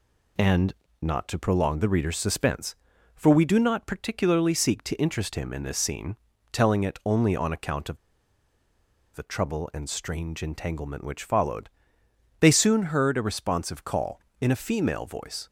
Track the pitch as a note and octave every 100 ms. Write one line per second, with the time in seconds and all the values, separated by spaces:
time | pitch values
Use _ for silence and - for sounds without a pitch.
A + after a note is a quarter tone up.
0 | _ _ _ - G2 F2+ F#2+ - _ _
1 | D#2+ D2 - F2 - F2+ D2+ D#2 G#2 F#2
2 | D2+ E2 G#2 - G#2+ C#2 - - _ _
3 | _ _ D#3 D3+ D#3+ G#3+ A#3 A3+ - F#3+
4 | - - F#3 E3+ E3 E3 - G#2+ - -
5 | D#3+ A#2+ G2 - B1+ C2 C2+ C#2 - B1+
6 | A1+ G#2+ _ _ _ - A2 G#2 F#2+ -
7 | G#2+ A2 A2+ E2+ D#2+ D#2 - D2 - D#2+
8 | _ _ _ _ _ _ _ _ _ _
9 | _ - - - E2 D#2 E2+ D2 C#2+ -
10 | - D#2+ E2 D#2+ D#2 D#2 F2 D#2+ C#2+ C#2
11 | D2 C#2 - A2 D#2 G#1+ - _ _ _
12 | _ _ _ _ D#3+ - G#3+ A3 F3 D3+
13 | C3+ B2+ G#2+ - - F2 - D#2 - E2+
14 | G1+ - _ _ B2+ B2+ - A3+ C3+ A#1+
15 | A#1+ - - - -